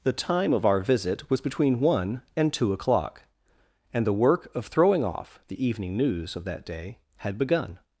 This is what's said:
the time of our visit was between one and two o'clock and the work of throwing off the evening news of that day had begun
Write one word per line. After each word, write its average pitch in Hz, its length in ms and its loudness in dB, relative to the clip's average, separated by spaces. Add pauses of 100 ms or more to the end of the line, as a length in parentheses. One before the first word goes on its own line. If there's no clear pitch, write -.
the 131 100 2
time 175 380 0
of 110 140 2
our 98 160 4
visit 98 480 0
was 131 120 0
between 135 380 0
one 120 440 0 (120)
and 156 160 0
two 104 220 0
o'clock 98 500 -2 (720)
and 117 140 0
the 107 40 2
work 123 440 2
of 127 100 -4
throwing 175 380 2
off - 440 -6
the 135 160 -6
evening 104 320 -2
news 101 400 -2
of 87 100 -6
that 85 200 -6
day 87 320 -10 (200)
had 101 200 -6
begun 131 400 -2 (240)